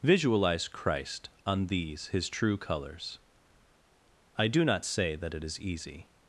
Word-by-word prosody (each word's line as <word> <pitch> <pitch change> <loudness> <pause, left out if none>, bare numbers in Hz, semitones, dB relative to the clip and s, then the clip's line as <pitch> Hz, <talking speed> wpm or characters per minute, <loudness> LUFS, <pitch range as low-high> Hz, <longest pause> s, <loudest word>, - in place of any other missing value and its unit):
Visualize 115 - +5
Christ - - -3 0.2
on 95 -1 +1
these 85 -5 -3
His 95 -2 0
true 105 -3 +1
colors. 75 -8 -6 1.2
I 110 - +4
do 165 +9 +5
not 155 - +3
say 90 -7 +1
that 85 +2 -7
it 80 0 -6
is 80 0 -5
easy. 90 -5 -8
95 Hz, 145 wpm, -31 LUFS, 80-110 Hz, 1.2 s, Visualize